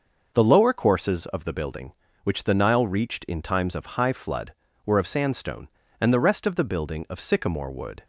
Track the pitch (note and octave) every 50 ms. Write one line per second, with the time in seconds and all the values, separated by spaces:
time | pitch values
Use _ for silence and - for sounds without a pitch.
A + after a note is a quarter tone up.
0 | _ _ _ _ _ _ _ A#2 A2 A2 C#3 F#3+ A3 A#3+ B3 - - A2 F#2+ F2+
1 | - G#2 F#2 E2+ - - - F2 - E2+ C#2+ - D2+ C#2 B1+ - B1+ C2 _ _
2 | _ _ _ _ _ G2+ G2 - - - G2 G2 G2+ G#2+ A#2 B2 B2 G2 F#2 G2+
3 | A#2 - - - - - E2+ D#2+ - - G2 F#2 F2+ F2+ E2+ E2 - - - -
4 | B2 B2+ C3 - - - C#2+ B1 A1+ - - _ _ _ _ _ _ - G#2 G2+
5 | F#2 - - D3 C#3+ C#3 B2+ - - - B1 A1 - - _ _ _ _ _ _
6 | A2+ A#2 B2 A#2+ C3 F#3 G#3 - - G#3 F3 - D3 G2 F#2+ E2+ D#2 D2+ D#2+ D#2
7 | - _ F#2 - - - G2+ G2 - F#2 E2 D2 C#2 C2+ C2+ B1+ B1 G#1+ G#1 -
8 | -